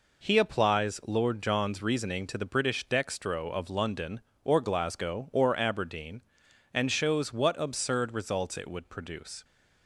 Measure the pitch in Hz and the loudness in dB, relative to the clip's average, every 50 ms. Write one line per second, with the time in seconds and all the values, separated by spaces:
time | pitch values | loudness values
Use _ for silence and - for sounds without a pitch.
0 | _ _ _ _ - - 208 220 214 - - 123 110 104 104 104 107 104 101 - | _ _ _ _ 0 4 6 6 6 4 4 4 6 6 6 4 2 0 -2 -6
1 | - - 104 113 117 120 117 107 98 110 104 104 104 101 101 95 101 110 127 123 | -6 0 2 2 4 2 0 0 0 2 2 2 2 0 -2 -2 0 0 0 0
2 | 110 95 107 92 95 92 - 101 104 95 - 131 135 131 117 - - _ 123 131 | 0 -2 -2 -4 -4 -4 -4 -6 -6 0 0 0 0 2 -2 -2 -2 _ 0 0
3 | 135 - - - - 101 87 82 80 85 - 95 90 90 95 98 107 110 101 85 | 0 -2 -8 -6 -4 -4 -2 -2 -4 -4 -4 -4 -4 -2 0 0 0 0 0 -4
4 | 82 78 101 117 _ _ _ _ _ 135 147 160 120 107 95 87 85 82 - - | -6 -6 -8 -10 _ _ _ _ _ 2 2 4 4 2 0 0 0 -2 -2 -4
5 | 95 85 85 104 131 - - 135 135 127 - - 113 113 104 101 92 82 90 82 | -4 -4 -4 -6 -8 -2 2 2 4 4 4 2 0 0 0 0 -4 -4 -6 -10
6 | 78 78 95 123 _ _ _ _ _ _ - _ _ _ - 123 127 131 - - | -10 -10 -12 -14 _ _ _ _ _ _ -20 _ _ _ -2 0 0 0 0 2
7 | 156 156 156 151 139 - - 117 131 165 175 - 156 143 123 - - - 127 123 | 2 2 2 2 0 -2 -2 2 2 2 2 2 -4 -4 -4 -4 -2 0 0 0
8 | 123 117 113 110 101 - 104 92 92 - - 95 - - 87 87 82 _ - - | 0 -2 -4 -6 -2 -2 -2 -2 -2 -2 -6 -10 -8 -8 -8 -10 -10 _ -12 -12
9 | 85 85 82 76 - - - - - _ _ _ _ _ _ _ _ | -10 -8 -10 -10 -10 -14 -16 -16 -18 _ _ _ _ _ _ _ _